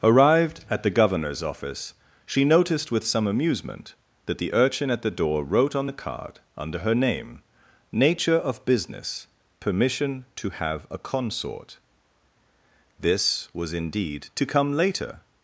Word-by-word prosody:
Arrived 150 +8 +6
at 105 - -1
the 105 - +2
Governor's 90 - +2
office, - - -7 0.3
she 135 - +2
noticed 160 0 +4
with 110 -1 0
some 110 -1 +2
amusement 150 +11 -2 0.3
that - - -4
the - - -3
urchin 130 +2 +3
at 120 - -1
the 110 - 0
door 75 -4 -1
wrote 135 - +2
on 140 0 -1
the 140 - -5
card, - - -10 0.2
under 75 +1 -6
her 110 +1 +1
name, 125 0 -1 0.5
"Nature 165 +3 +4
of 130 -7 -3
business: 125 -8 -2 0.3
permission 130 +6 0
to 100 -5 -5
have 80 -3 -5
a - - -8
consort." 125 -5 -5 1.2
(This - - +2
was 85 -1 -5
indeed 80 -2 -4
to - - +1
come 145 0 +2
later!) 175 +6 0
125 Hz, 145 wpm, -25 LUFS, 100-140 Hz, 1.2 s, Arrived